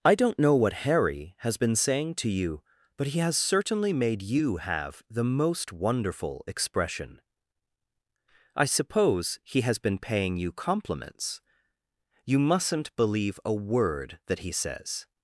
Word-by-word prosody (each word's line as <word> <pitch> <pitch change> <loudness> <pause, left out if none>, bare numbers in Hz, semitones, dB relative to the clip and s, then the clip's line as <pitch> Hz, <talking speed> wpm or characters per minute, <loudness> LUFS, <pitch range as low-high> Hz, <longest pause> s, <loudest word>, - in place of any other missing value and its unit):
I - - +9
don't 235 -4 +2
know 145 -1 +7
what 105 -8 +3
Harry 75 +6 +1
has 115 -4 -2
been 115 0 +1
saying 140 +7 +2
to 115 - -1
you, 90 -6 -3 0.3
but 140 0 -3
he 170 +4 -1
has 165 -2 +2
certainly 205 - +2
made 115 - 0
you 125 +2 0
have 85 - -5
the 120 +1 -1
most 150 - 0
wonderful 105 +1 -2
expression. - - -3 1.4
I 145 - +5
suppose 145 - +2
he 135 - 0
has 120 -3 +1
been 100 -4 -1
paying 95 -3 -1
you 90 -1 -4
compliments. 195 +4 -4 0.8
You 135 +2 +3
mustn't 165 0 +2
believe 105 -3 0
a 110 - 0
word 105 - -1
that - - -2
he - - -8
says." - - -3
120 Hz, 145 wpm, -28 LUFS, 100-155 Hz, 1.4 s, I